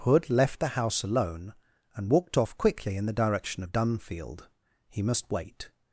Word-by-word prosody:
Hood 150 +4 +4
left 135 +3 +4
the 160 - 0
house 115 -4 0
alone, 95 -1 -2 0.4
and 100 +1 -5
walked 170 +1 +3
off 115 -5 +2
quickly 145 - +1
in 100 +2 -3
the 110 - -1
direction 105 -4 -1
of 90 +2 -10
Dunfield. 115 -8 -3 0.4
He 100 - -5
must 110 -5 0
wait. - - -6
110 Hz, 170 wpm, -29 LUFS, 100-130 Hz, 0.4 s, Hood